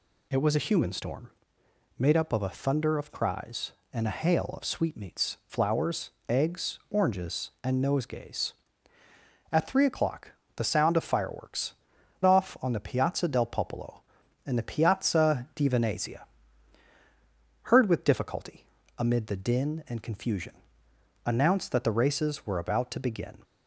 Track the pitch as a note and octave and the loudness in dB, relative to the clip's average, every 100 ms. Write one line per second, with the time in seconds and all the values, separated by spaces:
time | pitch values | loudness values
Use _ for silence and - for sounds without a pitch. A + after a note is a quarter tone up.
0 | _ _ _ C3+ D3+ D3+ - F3 F#2 F#2 | _ _ _ 2 2 2 2 2 2 -2
1 | F2 C#2+ A#2+ _ _ _ _ _ _ - | -8 -8 -12 _ _ _ _ _ _ 0
2 | C3+ D#3 D#3+ A2 F#2+ - - D3 D3+ D3+ | 4 4 2 -2 -2 -2 -2 0 0 -2
3 | D3 - G2+ F#2 - A#2 - _ _ A#2+ | -4 -2 -2 -2 -8 -10 -12 _ _ -4
4 | A2 - E3+ D3+ - - - - E3 - | -4 0 2 2 0 -8 -8 -4 -4 -4
5 | F#2+ - - - _ - G#2 A#2 E3 E3 | -12 -6 -6 -8 _ -2 0 0 -2 -4
6 | - _ - B2 D#3+ F3 - - _ G#3 | -10 _ -2 0 0 -2 -8 -8 _ 0
7 | E3 F#2+ F2 - - _ C3 C3 C#3 C#3+ | 0 0 -6 -8 -12 _ -2 0 2 0
8 | - - - - - _ _ _ _ _ | -2 -10 -10 -6 -8 _ _ _ _ _
9 | - - _ _ _ D#3+ - C4 C#4 - | -20 -20 _ _ _ 0 2 2 2 2
10 | G2 - - _ _ - A#2 D#3 D#3 E3+ | -2 -2 -18 _ _ -6 0 2 4 2
11 | - G#2+ F#2+ G1+ - - - _ _ _ | 2 -2 -2 -6 -10 -8 -8 _ _ _
12 | _ _ F#3 F#3+ F#3 - C3 A2+ - B2 | _ _ 4 4 2 -6 -2 -2 -2 0
13 | D3 - D#3+ C3 A#2 - - - - - | 0 0 0 2 2 0 -4 -6 -10 -14
14 | _ _ _ _ - B2 - - D#3+ F#3+ | _ _ _ _ -2 -2 -2 2 2 2
15 | - E3 D#3 C3+ - - C#3 B2 A#2 F#2 | 0 2 2 2 -4 -2 2 2 0 -2
16 | - - - _ _ _ _ _ _ _ | -8 -12 -18 _ _ _ _ _ _ _
17 | _ _ _ _ _ _ - B3 G#3 F3 | _ _ _ _ _ _ 4 6 6 2
18 | - C3+ - - - - _ _ _ - | 4 2 0 -6 -10 -20 _ _ _ -4
19 | A#2 A#2+ G#2+ F#2+ F#2+ B2 C#3+ D#3+ - A#2 | 0 0 0 -4 0 0 0 -6 -6 -8
20 | - G#2 B2 G2 - - _ _ _ _ | -6 -6 -2 -2 -4 -16 _ _ _ _
21 | _ _ A#2+ A#2 D3 G3 - B2 A#2+ G#2+ | _ _ -2 2 2 0 0 0 0 2
22 | C3 - D3+ C#3+ - F2+ E2+ G#2+ B2+ - | 2 0 -4 -4 -4 -4 0 -2 -2 -4
23 | B2+ A2 - - - _ | -6 -6 -10 -12 -20 _